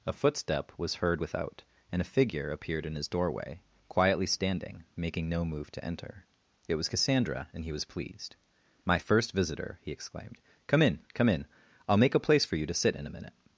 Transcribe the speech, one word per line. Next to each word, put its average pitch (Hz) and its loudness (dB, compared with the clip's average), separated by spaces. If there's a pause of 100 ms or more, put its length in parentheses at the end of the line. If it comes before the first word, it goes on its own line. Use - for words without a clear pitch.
A 87 -4
footstep 80 -2
was 85 -4
heard 85 0
without, - -6 (260)
and 87 0
a - -4
figure 78 0
appeared 78 -6
in 78 -6
his 76 -6
doorway, 82 -4 (280)
quietly 92 2
standing, 92 -4 (100)
making 82 -4
no 85 0
move 76 -6
to - -10
enter. - -10 (420)
It 82 2
was 78 -4
Cassandra, 73 0
and 82 -8
he 78 -4
was 73 -6
pleased. - -10 (480)
'My 90 4
first 110 2
visitor!" 80 -2
he 76 -6
exclaimed. - -12 (300)
"Come 156 6
in, 92 4 (140)
come 120 4
in. 78 2 (420)
I'll 104 6
make 113 6
a 143 6
place 147 4
for - -2
you 151 0
to 85 -4
sit - 2
in 71 -10
a - -10
minute." - -12 (240)